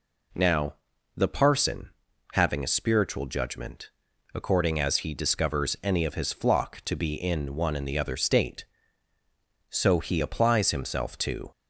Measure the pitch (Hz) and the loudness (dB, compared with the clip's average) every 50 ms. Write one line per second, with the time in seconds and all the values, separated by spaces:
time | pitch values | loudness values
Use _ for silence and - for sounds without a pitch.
0 | _ _ _ _ _ _ - 85 92 90 82 76 73 73 - _ _ _ _ _ | _ _ _ _ _ _ -2 2 2 4 4 2 0 -2 -6 _ _ _ _ _
1 | _ _ _ - 95 95 - - 139 143 143 - - - 53 50 - - _ _ | _ _ _ 0 0 0 4 4 4 4 4 4 0 -2 -2 -6 -10 -16 _ _
2 | _ _ _ _ _ _ - 98 90 85 - 73 67 - - - _ 107 113 107 | _ _ _ _ _ _ 2 2 2 2 2 -2 -2 -2 -2 -2 _ 2 2 2
3 | 98 - - - 69 67 - 71 64 62 - - 58 57 60 - - - _ _ | 2 2 -2 -6 -6 -4 -2 -4 -4 -4 -4 -10 -10 -10 -12 -14 -18 -20 _ _
4 | _ _ _ _ _ _ - - - - 95 90 82 82 80 76 71 71 69 - | _ _ _ _ _ _ -10 -8 0 2 2 4 4 2 2 2 0 0 0 -2
5 | - 78 73 - 73 - - - 80 76 76 73 71 67 - - - 101 92 87 | -2 -4 -6 -4 -2 -2 0 0 0 0 2 0 -2 -2 -4 -4 -2 0 2 2
6 | 82 76 - 87 73 - - - - 123 104 69 60 - - - _ - 85 78 | 2 0 -2 -4 -4 -4 -6 -2 2 2 2 2 0 -4 -10 -12 _ -6 -2 -2
7 | 82 78 76 - - 90 85 78 71 69 69 76 85 80 76 71 69 69 69 73 | -2 -2 -2 -2 -2 -2 0 0 -2 -4 -2 -2 0 0 0 -2 -4 -2 -2 -2
8 | 73 69 65 - - - - 120 76 - - - - _ _ _ _ _ _ _ | -2 -2 -2 -4 0 2 2 2 2 0 -6 -14 -18 _ _ _ _ _ _ _
9 | _ _ _ _ _ _ _ _ _ _ _ _ _ _ - - - 104 90 85 | _ _ _ _ _ _ _ _ _ _ _ _ _ _ -6 0 2 4 4 4
10 | - - 92 80 71 - - - 117 117 117 110 98 - - 69 65 - - 67 | 2 0 0 0 0 -2 0 0 2 2 4 2 2 0 -2 -2 -6 -4 -4 -4
11 | 58 - - - - - 62 53 50 - _ _ _ | -4 -4 -6 -6 -4 -4 -4 -6 -8 -12 _ _ _